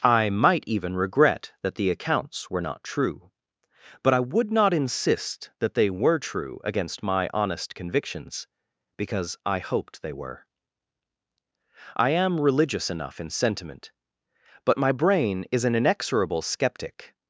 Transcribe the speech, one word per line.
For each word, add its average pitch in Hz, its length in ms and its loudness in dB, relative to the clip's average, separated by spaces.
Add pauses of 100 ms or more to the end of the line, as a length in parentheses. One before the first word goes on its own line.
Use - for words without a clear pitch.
I 113 280 4
might 143 340 4
even 90 300 -2
regret 98 640 2
that 92 140 -2
the 95 160 0
accounts - 580 -4
were 90 120 -2
not 80 240 -8
true; 90 460 -4 (680)
but 127 120 4
I 127 80 4
would 202 300 0
not 214 220 4
insist - 840 -2
that 110 160 -2
they 104 160 4
were 135 280 2
true 73 440 -8
against 101 400 -4
my 95 300 0
honest 95 420 -4
convictions, - 720 -6 (500)
because 101 480 -4
I 98 140 0
hoped - 420 -4
they 78 120 -8
were. 67 340 -12 (1500)
I 123 140 2
am 180 300 2
religious 139 500 2
enough 78 300 -6
in 80 100 -8
sentiment, 92 600 -4 (760)
but - 120 4
my 135 140 2
brain 127 580 2
is 120 140 0
an 120 100 2
inexorable 117 680 0
skeptic. - 720 -6 (160)